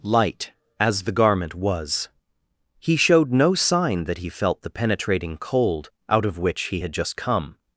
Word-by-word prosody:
Light 110 -2 +1 0.3
as 105 -3 +2
the - - -3
garment 100 -7 +2
was, 85 -5 -2 0.7
he 165 - +1
showed 160 -2 +5
no 140 +8 +5
sign 175 - +2
that 85 +2 -4
he 90 -1 -8
felt - - -2
the - - -9
penetrating 95 -7 -2
cold 85 - -1 0.2
out 110 0 +3
of 95 -5 -4
which 90 +2 -2
he 95 - -3
had 90 -2 -7
just - - -3
come. - - -3
100 Hz, 170 wpm, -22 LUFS, 85-115 Hz, 0.7 s, showed